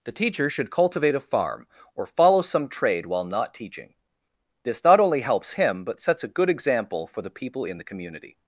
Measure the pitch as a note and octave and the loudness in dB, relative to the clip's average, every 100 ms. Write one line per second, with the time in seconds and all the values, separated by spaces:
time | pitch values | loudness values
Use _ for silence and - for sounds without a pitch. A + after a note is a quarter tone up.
0 | - - A#3 - C#3+ - A#2+ - F3 F3 | -14 -4 -4 -2 -4 -2 -4 2 0 2
1 | D3 C#3 - A#2 D#2+ G#1+ - _ - - | 0 0 -2 -2 -2 -6 -14 _ -16 -10
2 | - - F3 F#3+ F3 D#3+ C#3 - B2 F2 | -6 4 6 6 2 -2 -4 -2 0 0
3 | E2+ F2+ F2+ F#2 - - G#2 - A#1 _ | -2 -4 -2 -4 -4 -8 -14 -14 -18 _
4 | _ _ _ _ _ _ B2 A2+ E3+ G3 | _ _ _ _ _ _ -8 2 6 8
5 | G3 D3 A#2+ G#2 - - D#3 F#2 F#2 - | 6 2 0 -2 -2 0 0 0 -8 -4
6 | - E3 - - F3+ E3 C#3+ A#2+ G#2 E2+ | -2 -2 -4 0 0 0 0 0 -2 -8
7 | E2 - F#2 - B2+ C3+ F2+ F2 - G2 | -6 -10 -12 -12 -10 -8 -8 -8 -12 -12
8 | F2 D#2 - _ | -12 -14 -18 _